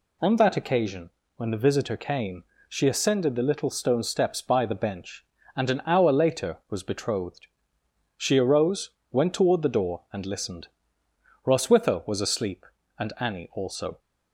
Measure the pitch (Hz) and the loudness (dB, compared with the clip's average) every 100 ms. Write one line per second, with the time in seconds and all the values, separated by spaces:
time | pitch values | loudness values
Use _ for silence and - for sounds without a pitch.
0 | _ _ 175 226 214 - - 127 107 92 | _ _ 0 4 4 2 -2 -2 -2 -6
1 | 85 _ _ _ 117 110 135 143 123 107 | -14 _ _ _ -4 2 2 2 -2 -6
2 | - 143 101 92 _ _ _ - 139 - | -4 -4 -4 -8 _ _ _ 0 0 2
3 | - 208 160 120 131 143 139 - 135 120 | 0 0 0 0 0 0 -4 -2 0 0
4 | 107 - 123 - - 127 113 104 110 92 | -2 -2 -2 -4 0 0 0 -2 -4 -6
5 | - - _ _ _ - 127 131 - 180 | -16 -20 _ _ _ -4 -2 -2 0 4
6 | 170 139 160 - 87 78 _ 101 - 98 | 4 4 2 0 -8 -8 _ -8 -6 -6
7 | - 101 87 _ - _ _ _ _ _ | -4 -4 -4 _ -20 _ _ _ _ _
8 | _ _ - 135 123 147 160 196 - _ | _ _ 2 4 6 4 4 0 -8 _
9 | _ 123 175 - 180 180 147 117 90 85 | _ 0 0 2 4 4 2 0 -2 -6
10 | _ 101 95 98 - 87 - _ _ _ | _ -10 -8 -8 -8 -12 -16 _ _ _
11 | _ _ _ _ - 131 - 226 - 90 | _ _ _ _ 0 0 6 4 4 -2
12 | - 101 101 - 104 - - _ _ - | -2 -4 -2 -2 -4 -6 -16 _ _ -10
13 | 107 - 120 95 85 - 92 - 82 85 | -8 -4 -6 -6 -10 -8 -8 -6 -8 -10
14 | _ _ _ | _ _ _